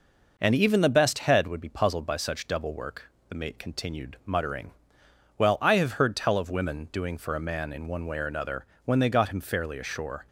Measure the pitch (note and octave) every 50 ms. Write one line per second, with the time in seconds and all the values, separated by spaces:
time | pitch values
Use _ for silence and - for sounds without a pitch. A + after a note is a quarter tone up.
0 | _ _ _ _ _ _ _ _ - G#2+ A#2 C#3+ G3+ G#3+ G#3+ G3+ F3 D3 A#2+ D3+
1 | D3+ C3+ - - - - C3+ G#2 E2 E2+ F2 E2 E2 D#2+ - - G#2+ G2 E2+ E2+
2 | D2 - D2+ D2+ - - D#2 - - - F2+ D#2+ D#2 D#2 D2+ C#2+ B1+ C#2+ - -
3 | - - _ _ _ _ - E2 D#2+ D2+ - _ - F2 D#2+ - - F2+ D#2+ D2+
4 | C2 B1+ - - _ G#2 F#2 F2 D#2+ D2 C#2 C2 G#1 - - _ _ _ _ _
5 | _ _ _ _ _ _ _ - A2 G#2 G2+ - - E3+ G#3+ G3 E3 C3 - -
6 | C#3 A#2+ G2+ - - A#2 G#2 G2+ F2+ E2+ F2+ F#2 F#2 E2+ D2 D2+ D#2 D#2+ - G2
7 | F2+ F2+ E2+ D#2+ - - D#2 D#2 D#2+ E2 E2 D#2+ D#2 D2+ C#2+ D2 D#2+ E2 F2 F2
8 | E2+ E2 D#2 D2+ D2+ D2+ D2 D#2 C#2 C#2 C#2 C2 - _ _ _ _ - B2+ C3
9 | B2+ B2 B2 A#2+ G#2+ F#2+ G2 F#2+ - - - F2 E2 D#2 D2 C2+ C2 - - -
10 | D#2+ C2 C2 D2 - _